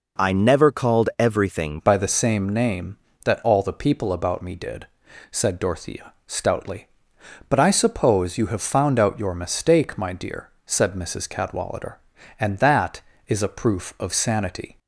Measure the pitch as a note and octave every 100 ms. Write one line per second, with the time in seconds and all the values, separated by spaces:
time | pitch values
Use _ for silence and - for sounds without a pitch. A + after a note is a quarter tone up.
0 | _ - F#2+ F#2+ A2 C#3 D3 - B2 A2+
1 | A2 - A#2 G#2 G2 - D#2 D2+ - G2+
2 | G2 - A#2+ G#2+ G2 G#2+ B2 F2+ F2+ G2+
3 | _ _ - G#2+ A#2 G2+ F#2+ - D3 C#3
4 | G#2+ F2 F2+ F2 F2+ F2 - - - _
5 | _ - - - A2 F2+ F2+ E2 - -
6 | - _ _ - G#2 F2+ - F#2 - _
7 | _ _ - - - C3 E3 G3 A3+ -
8 | C3+ G2 F2+ - G#2+ G#2+ - C3+ D3 B2
9 | G2+ - G2+ F2 F2+ - - E3 C3+ -
10 | F#2 F2+ - - - _ - - G#2 F#2
11 | E2+ - - - F2 - F2 - - -
12 | _ _ - - G#2+ G2 C3+ C#3 F2+ -
13 | _ _ - G#2 G2+ - A#2 F#2 - -
14 | F#2+ - - A2 F#2+ - - _